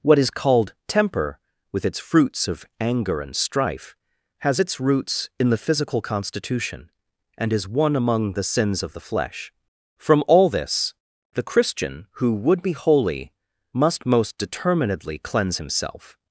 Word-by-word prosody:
What 150 +1 +8
is 135 -4 +4
called 120 -7 +2
temper, 195 - 0 0.3
with - - -4
its - - -1
fruits - - +2
of - - -6
anger 115 -9 -1
and 70 -2 -11
strife, - - -1 0.4
has 140 +4 +1
its 190 -4 0
roots 135 0 0
in 125 -1 +3
the 115 - +2
physical 150 -4 0
constitution, 105 +4 -5 0.5
and 115 0 -2
is 105 -4 -1
one 145 +5 +2
among 115 -4 +1
the 95 0 -3
sins 100 -7 +1
of - - -8
the - - -13
flesh. - - -5 0.5
From 150 -1 +4
all 180 +4 +8
this, - - -1 0.4
the - - -1
Christian, 70 +9 0
who 120 -3 0
would 175 - +2
be 185 -2 -1
holy, 140 - +1 0.4
must 150 +2 +1
most 120 -4 +2
determinedly 105 - -2
cleanse 95 -8 -1
himself. 75 -5 -5
120 Hz, 150 wpm, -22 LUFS, 100-150 Hz, 0.5 s, What